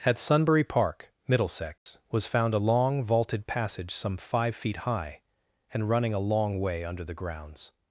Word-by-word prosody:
At 125 Hz, -2 st, +3 dB
Sunbury 155 Hz, +1 st, +6 dB
Park, 115 Hz, -, -1 dB
Middlesex, -, -, 0 dB
was 110 Hz, -4 st, +2 dB
found 115 Hz, 0 st, +1 dB
a 105 Hz, 0 st, +1 dB
long 130 Hz, +4 st, +3 dB
vaulted 115 Hz, -1 st, 0 dB
passage 95 Hz, -7 st, -3 dB
some 100 Hz, -2 st, 0 dB
five 115 Hz, +3 st, -1 dB
feet 105 Hz, -5 st, -4 dB
high 90 Hz, -7 st, -4 dB, 0.5 s
and 110 Hz, -1 st, -2 dB
running 115 Hz, -1 st, +1 dB
a -, -, -1 dB
long 105 Hz, 0 st, 0 dB
way 90 Hz, -3 st, -3 dB
under 90 Hz, +1 st, -7 dB
the 90 Hz, -, -9 dB
grounds. 75 Hz, -4 st, -8 dB
110 Hz, 165 wpm, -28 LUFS, 90-115 Hz, 0.5 s, Sunbury